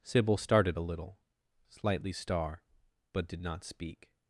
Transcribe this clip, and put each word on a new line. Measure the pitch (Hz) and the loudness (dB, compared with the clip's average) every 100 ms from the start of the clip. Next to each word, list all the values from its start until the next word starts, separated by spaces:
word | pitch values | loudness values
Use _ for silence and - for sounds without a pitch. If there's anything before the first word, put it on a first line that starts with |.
Sybil | - 127 110 104 | 2 2 4 2
started | - 110 90 | 6 4 6
a | 82 | 0
little, | 85 82 - - _ _ _ _ _ | -4 -6 -8 -16 _ _ _ _ _
slightly | - 104 90 90 | -4 0 0 -2
star, | 90 - 90 78 85 _ _ _ _ _ | -6 -2 -2 -2 -6 _ _ _ _ _
but | 98 82 | -4 -4
did | 85 | -6
not | 87 80 | -6 -6
speak. | - - 85 - - _ | -10 -10 -10 -10 -20 _